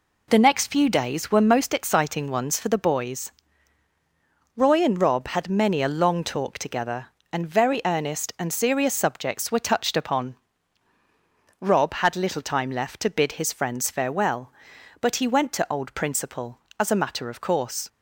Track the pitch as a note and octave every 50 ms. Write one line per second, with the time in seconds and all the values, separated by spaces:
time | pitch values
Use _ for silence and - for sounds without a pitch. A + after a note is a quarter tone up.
0 | _ _ _ _ _ _ A#3+ A3 A3+ C4+ C#4 - - - - C#4+ C#4+ C4 F#3+ D3+
1 | B2 B2 C3+ D#3+ - - G#3 G#3+ G#3+ G#3+ A#3 C4 C#4 - - - - - - E3
2 | D#3 D3 - D#3 D3 C#3+ C3 B2 B2 C#3+ - - - A3 A3+ G3+ - F3 C#3+ C3
3 | A#2+ B2 C3 - - - _ _ _ _ _ _ _ _ _ _ _ _ _ _
4 | _ _ _ _ _ _ _ _ _ _ _ A3+ C4 C#4 D4+ D#4+ F4+ C#4+ G3 F3+
5 | F#3 D#3 B2+ B2+ C3 - - F3+ E3+ F3+ F#3+ G3+ G#3+ G#3 F#3 D3 C3+ C#3 D3 D#3
6 | F3 F3 F3 F3 D#3+ - - D#3 C3+ - _ - - D3 - B2 A#2 A#2+ A#2+ B2
7 | - _ _ _ _ _ - E3+ E3+ D#3 D#3 G#3+ A#3 B3+ C#4 A#3+ - F#3 E3+ D#3
8 | D3+ C#3+ D3+ - - - - - F3+ E3 - - A#3 B3 C4+ C#4 C#4 C4+ - -
9 | - D#3+ - - - C3 A2+ - - - A3+ A#3 - - A3+ - - - - D#3
10 | - - C#3+ C3 B2 B2+ B2 _ _ _ _ _ _ _ _ _ _ _ _ _
11 | _ _ _ _ _ _ _ _ _ _ _ _ F3+ G3 F#3+ C#3+ C#3+ D3+ - -
12 | - F3+ - F3+ F#3 F#3+ - D3+ - - D3 C3+ C3 C3 C3 B2 B2+ - - -
13 | - G#3 - - D3 C#3 - - D#3+ - - - C#3 B2 A#2+ B2 - - - C#3+
14 | C3 B2+ C#3+ F#3 G#3 E3+ A#2+ B2 C3 _ _ _ - - - - - - - _
15 | - A#3+ - - C4 A#3+ A#3+ C#4 D4+ B3+ - - E3 - D3 C#3+ C3+ - _ -
16 | D#3 D3 C#3+ - - - - D3 A#2+ A#2+ A#2+ _ _ _ - - G#3 - G#3+ G3
17 | E3+ - - - C3 A#2+ A#2+ - - - - D3 B2 A#2+ - - - - _ _